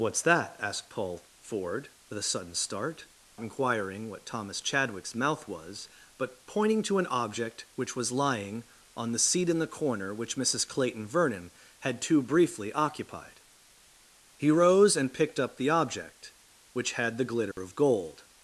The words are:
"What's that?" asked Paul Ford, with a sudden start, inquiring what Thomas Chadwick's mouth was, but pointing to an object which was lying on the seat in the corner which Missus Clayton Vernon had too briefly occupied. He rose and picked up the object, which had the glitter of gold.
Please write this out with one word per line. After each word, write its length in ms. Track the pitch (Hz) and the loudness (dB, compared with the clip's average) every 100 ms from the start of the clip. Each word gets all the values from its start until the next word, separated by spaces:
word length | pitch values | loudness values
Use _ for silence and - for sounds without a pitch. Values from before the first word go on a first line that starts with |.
"What's 220 | 110 - | -2 0
that?" 320 | 160 170 110 - | 4 4 2 -6
asked 320 | 104 - - | -6 -6 -8
Paul 320 | - 95 85 - - | -6 -4 -6 -12 -20
Ford, 480 | - 107 90 107 143 - _ | -6 -4 -4 -6 -10 -20 _
with 80 | 107 | -6
a 120 | - | -4
sudden 260 | 113 90 | -4 -4
start, 520 | 90 - 98 135 160 - - - - | -6 -4 -4 -6 -8 -18 -20 -20 -12
inquiring 680 | 113 - 131 113 95 98 110 | -10 -2 0 0 -2 -6 -10
what 160 | 95 - | -12 -10
Thomas 340 | 117 101 92 | -8 -8 -8
Chadwick's 560 | - 143 135 98 - 113 | -2 0 0 -4 -8 -2
mouth 320 | 139 151 - | -2 -2 -6
was, 400 | 87 80 104 - - - - | -12 -12 -14 -16 -20 -20 -6
but 280 | 127 - - | -6 -6 -6
pointing 360 | 208 214 220 | 0 2 2
to 160 | 202 196 | 2 0
an 80 | 180 | 2
object 600 | 123 117 107 113 - - - | 0 -2 -2 -6 -6 -12 -6
which 200 | 123 127 | -6 -4
was 160 | 110 | -2
lying 540 | 123 143 117 101 113 - - - | 0 0 0 -4 -10 -12 -20 -16
on 200 | - 117 | -6 -4
the 60 | 117 | 0
seat 280 | - 180 175 | 2 2 2
in 120 | 165 | 0
the 140 | 156 | -2
corner 400 | - 151 107 95 | -2 -2 -2 -4
which 220 | 107 117 - | -6 -6 -2
Missus 300 | 123 117 - | -2 -2 -2
Clayton 420 | - 127 110 104 | 0 0 -2 -2
Vernon 420 | 151 156 98 87 - - - | 0 0 -2 -10 -20 -20 -6
had 220 | 135 117 | -6 -4
too 200 | - 156 | 2 2
briefly 520 | 120 160 170 - 104 | 4 4 4 0 -6
occupied. 680 | 139 151 - - 98 - - - - _ - - - - - _ - | -2 -2 -2 -10 -12 -16 -20 -20 -20 _ -20 -20 -20 -20 -20 _ 0
He 160 | 147 | 4
rose 460 | 156 175 190 208 170 | 8 8 10 8 8
and 160 | 131 | 0
picked 260 | - 156 - | 2 2 2
up 160 | 123 - | -2 0
the 140 | 131 | 2
object, 640 | 165 135 101 80 - - - _ - - | 4 2 -2 -10 -16 -20 -20 _ -20 -8
which 260 | 127 120 - | -4 -4 0
had 180 | 117 113 | -2 0
the 60 | |
glitter 380 | 120 117 104 95 | -2 0 -2 -6
of 120 | 92 | -10
gold. 520 | 113 143 110 82 - - - | 2 4 4 -2 -14 -20 -20